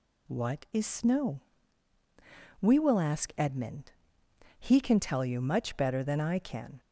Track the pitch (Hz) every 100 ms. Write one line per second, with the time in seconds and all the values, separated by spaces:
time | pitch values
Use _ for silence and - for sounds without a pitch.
0 | _ _ _ 127 120 143 - 220 214 -
1 | 233 269 254 143 _ _ _ _ _ _
2 | _ - - - - - 196 277 311 214
3 | 156 151 - - 147 135 113 156 - _
4 | _ _ _ _ - _ - 269 - 214
5 | - 131 127 123 127 185 - - 135 131
6 | 135 147 156 185 - 117 117 135 _